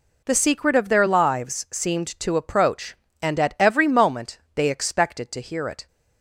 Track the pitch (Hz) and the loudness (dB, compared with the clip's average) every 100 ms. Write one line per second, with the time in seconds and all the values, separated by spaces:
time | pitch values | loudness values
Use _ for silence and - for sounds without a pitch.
0 | _ _ - 254 302 285 302 262 202 214 | _ _ -2 0 2 0 2 0 2 2
1 | 196 185 160 131 123 - - - 180 170 | 4 4 2 0 -6 -10 -10 -6 -4 -4
2 | 170 - - 165 - 202 160 - - - | -6 -6 -2 -2 -2 2 2 0 -14 -18
3 | _ _ 160 151 147 - 202 240 311 247 | _ _ -4 0 -2 2 2 4 2 4
4 | 202 123 113 - _ - 147 135 - - | 2 0 -12 -18 _ -2 -2 -2 -4 -2
5 | 170 - 120 127 - 165 135 - - _ | -2 -2 -10 -12 -8 -6 -6 -8 -18 _
6 | _ _ | _ _